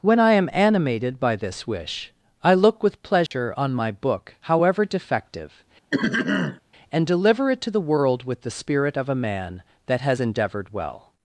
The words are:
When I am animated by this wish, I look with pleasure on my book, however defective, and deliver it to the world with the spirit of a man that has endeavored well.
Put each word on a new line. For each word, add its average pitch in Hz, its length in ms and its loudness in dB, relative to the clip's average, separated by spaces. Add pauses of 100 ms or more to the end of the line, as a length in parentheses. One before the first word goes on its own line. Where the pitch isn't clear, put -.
When 220 160 4
I 226 140 6
am 190 200 4
animated 131 680 2
by 120 160 2
this 95 320 -8
wish, 90 440 -8 (320)
I 180 120 6
look 214 260 4
with - 220 -2
pleasure 135 540 -2
on 135 160 -2
my 113 180 -2
book, 104 480 -4
however 175 460 2
defective, - 760 -6 (1300)
and 160 160 0
deliver 214 420 2
it 254 120 -2
to 226 100 -6
the 208 100 0
world 139 440 0
with 127 160 -6
the 120 100 -8
spirit 143 440 -2
of 135 140 -4
a 131 120 -2
man 92 420 -6 (240)
that 123 140 0
has 131 200 0
endeavored 104 540 -4
well. 80 400 -10 (120)